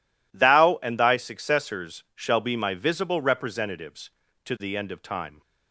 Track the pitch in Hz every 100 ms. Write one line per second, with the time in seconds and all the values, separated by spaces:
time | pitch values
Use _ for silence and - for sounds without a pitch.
0 | _ _ _ 98 127 143 165 175 120 117
1 | 120 127 - 107 - 147 - 98 85 -
2 | _ - - 117 113 117 104 90 135 170
3 | 180 175 135 127 127 110 107 85 78 -
4 | - _ _ _ - 123 98 101 101 90
5 | - 95 78 76 _ _ _